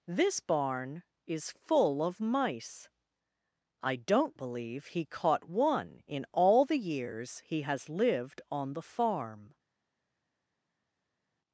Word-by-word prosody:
"This 365 - +2
barn 140 0 -2 0.2
is 160 -2 -5
full 155 - +3
of 180 +4 -2
mice! 225 - -2 0.9
I 130 0 +1
don't 205 - +2
believe 125 0 -8
he 170 -2 -4
caught 160 +2 0
one 260 - +1
in 140 -2 -6
all 195 +10 +8
the 295 +1 +1
years 125 - -6
he 155 -2 -4
has 145 -1 -4
lived 155 - 0
on 140 -1 -4
the 165 - -6
farm." 150 - -3
155 Hz, 115 wpm, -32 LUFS, 130-220 Hz, 0.9 s, all